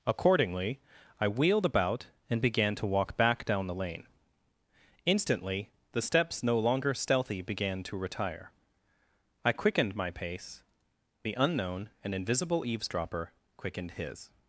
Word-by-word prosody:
Accordingly 110 - +3 0.4
I 105 - +3
wheeled 170 - +4
about 90 - +1 0.2
and 115 - +1
began 110 -4 +3
to - - -4
walk 100 -1 0
back 115 0 +4
down 95 -3 0
the 90 - -4
lane. 90 -3 -6 1.0
Instantly, 100 - +1 0.2
the 115 - -1
steps 165 +2 +2
no 120 -1 +3
longer 130 +4 +2
stealthy 125 -7 +1
began 95 -1 -3
to 100 - -7
retire. 95 -1 -5 0.9
I - - +6
quickened 95 - +2
my 95 -3 -2
pace; 90 0 -9 0.6
the 110 - -3
unknown 110 - 0
and 100 -1 -4
invisible 125 - +1
eavesdropper 85 -8 -3 0.2
quickened 90 -1 -7
his. - - -9
105 Hz, 135 wpm, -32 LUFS, 95-130 Hz, 1.0 s, I